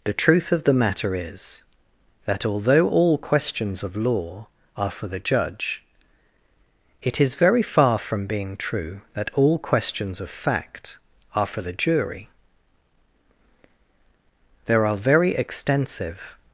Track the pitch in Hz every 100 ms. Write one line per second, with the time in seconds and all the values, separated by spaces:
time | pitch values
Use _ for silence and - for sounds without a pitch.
0 | - 101 - 165 - 165 143 131 110 98
1 | 101 92 82 73 - - _ _ _ _
2 | _ _ - 98 110 104 107 147 190 170
3 | 175 147 - 147 - - 104 92 95 98
4 | 120 110 85 95 110 _ _ - 98 -
5 | 101 92 - 127 80 107 - - _ _
6 | _ _ _ _ _ _ _ _ _ _
7 | 127 - 135 - 175 240 - - 131 110
8 | - 104 101 107 95 98 - 107 80 95
9 | _ 104 107 - 139 165 - 123 - -
10 | 101 92 92 - - 104 - - - -
11 | _ _ _ 107 101 - 90 90 160 165
12 | 101 80 - _ _ _ _ _ _ _
13 | _ _ _ _ _ _ _ _ _ _
14 | _ _ _ _ _ _ - 113 107 104
15 | 113 156 180 - - - - 139 131 -
16 | 85 92 - - _